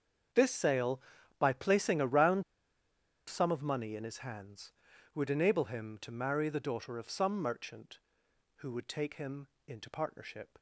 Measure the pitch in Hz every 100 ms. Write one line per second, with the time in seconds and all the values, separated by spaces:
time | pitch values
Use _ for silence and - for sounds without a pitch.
0 | _ _ _ - 254 - 160 131 123 131
1 | - - _ _ 139 131 - 202 - 165
2 | 131 139 160 190 185 _ _ _ _ _
3 | _ _ - - 170 160 147 131 110 107
4 | 113 - 131 107 98 101 - _ _ -
5 | _ 156 139 143 180 180 139 120 110 107
6 | - 120 131 143 151 147 143 117 - 117
7 | 107 - - 208 135 113 - 110 - -
8 | _ _ _ _ _ _ 139 120 - 151
9 | 147 - 139 139 139 _ - 113 - -
10 | 156 - - 107 107 -